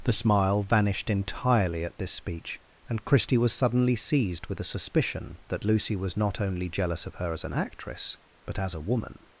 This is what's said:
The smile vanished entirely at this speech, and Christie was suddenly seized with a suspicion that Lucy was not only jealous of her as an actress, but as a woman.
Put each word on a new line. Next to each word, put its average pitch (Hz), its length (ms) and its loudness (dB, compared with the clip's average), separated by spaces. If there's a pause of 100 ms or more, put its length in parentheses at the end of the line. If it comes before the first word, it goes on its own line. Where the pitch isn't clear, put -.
The - 100 2
smile 101 500 4
vanished 104 460 0
entirely 98 760 0
at - 140 -10
this 95 120 0
speech, - 480 -4 (300)
and 113 160 -6
Christie 131 320 4
was 120 160 4
suddenly 123 420 2
seized 113 520 2
with 98 120 -6
a 95 40 -4
suspicion - 760 0 (120)
that 90 140 -4
Lucy 107 320 2
was 92 220 -4
not 107 240 -2
only 92 280 -4
jealous 87 360 -2
of 92 100 -12
her 87 160 -6
as 82 120 -6
an 80 100 -8
actress, - 640 -8 (280)
but - 120 -6
as 95 160 -4
a 80 80 -6
woman. 107 460 -6 (140)